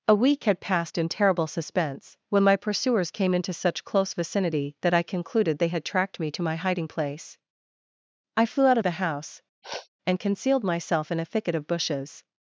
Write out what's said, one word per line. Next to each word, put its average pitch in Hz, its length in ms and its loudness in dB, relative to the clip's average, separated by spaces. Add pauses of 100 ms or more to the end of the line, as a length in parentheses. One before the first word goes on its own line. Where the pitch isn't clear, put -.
A 214 80 8
week 269 300 2
had 202 140 2
passed 170 380 -2
in 165 100 0
terrible 180 400 2
suspense, - 680 -4 (120)
when 202 140 4
my 196 120 6
pursuers 208 560 0
came 185 220 0
into 180 200 -2
such - 320 -2
close 196 280 0
vicinity 160 680 -2
that 175 120 2
I 175 100 2
concluded 175 560 -2
they 170 80 2
had 165 180 -4
tracked - 340 -4
me 156 120 -4
to - 100 -8
my 165 140 -2
hiding 170 320 -2
place. 147 500 -6 (960)
I 226 120 4
flew 269 180 2
out 254 140 6
of 220 80 0
the 170 140 -2
house, 151 440 -6 (640)
and 185 120 2
concealed 233 460 0
myself 170 460 0
in 165 80 0
a 165 60 -2
thicket 175 300 -2
of 151 120 -4
bushes. 147 580 -4 (180)